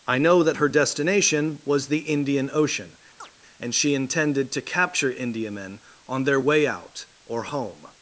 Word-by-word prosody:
I 125 - +2
know 170 +5 +5
that 160 - +1
her 150 - +2
destination 150 +2 +2
was 140 -1 -1
the 150 +1 +1
Indian 140 -3 -1
Ocean, 130 - -1 0.6
and 120 - -8
she 145 +4 +3
intended 140 0 -1
to 140 - -3
capture 180 -4 0
Indiamen 110 -6 -8 0.3
on 130 +1 -3
their 140 -1 +3
way 150 +3 +3
out - - -8 0.2
or - - -6
home." - - -8
145 Hz, 155 wpm, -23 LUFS, 130-150 Hz, 0.6 s, know